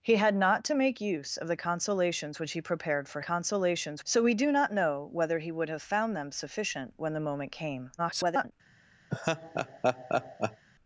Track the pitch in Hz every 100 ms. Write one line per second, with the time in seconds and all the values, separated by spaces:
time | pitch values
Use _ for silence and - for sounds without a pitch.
0 | - 220 214 202 190 214 - 294 269 240
1 | 208 160 143 - 165 170 175 175 - 196
2 | 175 165 151 147 156 170 - 170 165 143
3 | 139 147 143 175 180 208 180 170 156 151
4 | - 240 233 220 285 285 285 208 165 143
5 | 143 170 160 165 165 160 156 156 - 208
6 | 226 180 143 - 147 - 208 147 127 -
7 | 156 156 151 143 139 - 156 131 127 -
8 | 170 - 180 175 117 _ _ _ _ _
9 | _ - - 160 - - - - 123 123
10 | - 117 - - 110 - _ _